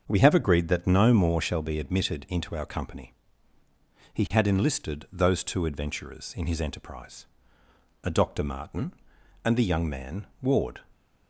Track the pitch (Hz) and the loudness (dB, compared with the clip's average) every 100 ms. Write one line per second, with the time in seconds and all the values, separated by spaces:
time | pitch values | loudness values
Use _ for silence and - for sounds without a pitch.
0 | - 101 139 165 104 87 85 87 - 92 | 2 6 6 6 4 2 4 0 4 4
1 | 113 113 85 82 - 82 78 78 76 92 | 6 6 4 0 -2 -4 -2 -4 -2 -2
2 | - 76 - 90 - 80 71 - 71 - | -2 -6 -4 -4 -4 -8 -6 -8 -8 -12
3 | - _ _ _ _ _ _ _ _ _ | -16 _ _ _ _ _ _ _ _ _
4 | - - 104 110 101 95 135 - - 73 | -12 -4 0 2 2 2 0 -2 -6 -8
5 | - 87 90 87 - 95 82 73 73 - | -10 0 2 2 -2 -4 -4 -4 -6 -6
6 | 69 65 - - 82 80 76 69 - 65 | -12 -14 -14 -6 -4 -2 -4 -6 -14 -16
7 | 62 - - _ _ _ _ _ _ _ | -16 -20 -20 _ _ _ _ _ _ _
8 | 87 82 90 - 73 67 73 82 160 - | -2 0 0 0 -4 -6 -8 -8 -8 -10
9 | - _ _ - 117 117 101 82 82 67 | -20 _ _ -6 0 0 2 0 0 -4
10 | 65 92 - _ 127 127 64 - - _ | -8 -10 -12 _ 0 0 0 -10 -20 _
11 | _ _ | _ _